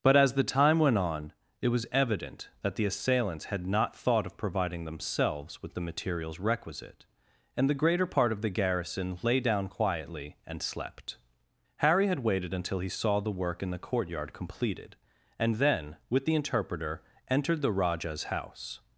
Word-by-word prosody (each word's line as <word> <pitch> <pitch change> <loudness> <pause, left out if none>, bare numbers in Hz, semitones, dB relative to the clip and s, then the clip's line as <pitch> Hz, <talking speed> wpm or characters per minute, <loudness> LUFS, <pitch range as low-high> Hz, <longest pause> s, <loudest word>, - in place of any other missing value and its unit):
But 135 +1 +9
as 140 -2 +7
the 135 0 +3
time 145 +5 +5
went 140 -8 +5
on, 80 -5 -2 0.3
it 125 - +2
was 120 -1 +1
evident 125 -6 0
that - - -2
the 110 - +1
assailants 100 - +1
had 95 -3 -4
not 105 +3 +1
thought - - +2
of - - -10
providing 90 -3 -2
themselves 75 -2 -2
with - - -11
the - - -4
materials 85 -1 -4
requisite, 100 - -4 0.5
and 135 +2 +4
the 145 0 0
greater 175 +3 +4
part 120 -9 +3
of 105 -2 -3
the 110 -2 0
garrison 90 -1 -1
lay 120 +3 +3
down 105 -6 +1
quietly 85 -7 -3
and - - -8
slept. - - -5 0.6
Harry 175 +7 +5
had 180 -6 +1
waited 95 -7 0
until 95 0 -2
he 95 +1 -3
saw 105 +2 +1
the 105 0 -2
work 90 -2 -3
in 95 - -2
the 90 - -4
courtyard 85 -9 -3
completed; - - -5 0.4
and 115 -1 +2
then, 90 - +2
with 130 +2 +2
the 160 - +2
interpreter, 80 - -1 0.3
entered 145 +4 +2
the 135 - +3
rajah's 85 -5 -1
house. - - -6
100 Hz, 175 wpm, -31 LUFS, 85-130 Hz, 0.6 s, But